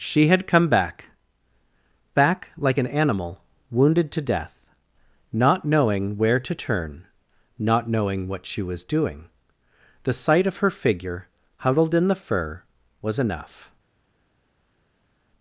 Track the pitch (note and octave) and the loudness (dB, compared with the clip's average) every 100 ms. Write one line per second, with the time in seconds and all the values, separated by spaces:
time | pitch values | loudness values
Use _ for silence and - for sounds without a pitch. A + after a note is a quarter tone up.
0 | - D3+ D3+ F#3 - E3+ E3+ A2 F2 - | 0 2 4 2 4 2 4 2 0 -8
1 | - _ _ _ _ _ _ _ _ _ | -20 _ _ _ _ _ _ _ _ _
2 | _ - D3 F#3 - - C#3+ C3 B2+ D3 | _ 2 2 0 -8 -2 0 0 -2 0
3 | D3+ G2+ F2 F2+ _ _ _ A#2 C#3+ E3 | 0 0 -6 -12 _ _ _ 2 4 4
4 | D#3 - C3 F#2 - _ _ _ _ _ | 0 -4 -2 -4 -4 _ _ _ _ _
5 | _ _ _ A2 B2+ F#3 D3+ D3+ A#2+ G2+ | _ _ _ 0 2 2 0 2 2 0
6 | G2 G#2 A2 B2 B2+ E3+ - G#2 D#2+ C#2+ | -2 0 0 0 -2 -8 -4 -4 -4 -10
7 | - _ _ _ _ - G#2+ A#2 A#2 A2+ | -20 _ _ _ _ -4 0 0 0 -2
8 | G2+ F#2+ F#2 F#2+ - - F#2 F2+ - D#3 | -2 -4 -6 -8 -8 -6 -6 -8 -4 -2
9 | B2+ D2 D#2+ _ _ _ _ _ _ _ | -2 -6 -20 _ _ _ _ _ _ _
10 | - B2 - D#3+ F#3 - G3 - C3 F2+ | -6 -2 2 2 2 0 -2 0 -2 -2
11 | F2+ F2 - _ _ _ C3 C#3 D#3+ E3+ | -4 -10 -12 _ _ _ 0 2 2 2
12 | F#3 F#3+ - G2 D#2 D#2 _ _ _ _ | 2 -2 -2 -2 -2 -10 _ _ _ _
13 | G#2+ A2 A#2 D#2+ - - - _ _ _ | -4 -2 -2 -4 -10 -20 -20 _ _ _
14 | _ _ _ _ _ _ _ _ _ _ | _ _ _ _ _ _ _ _ _ _
15 | _ _ _ _ | _ _ _ _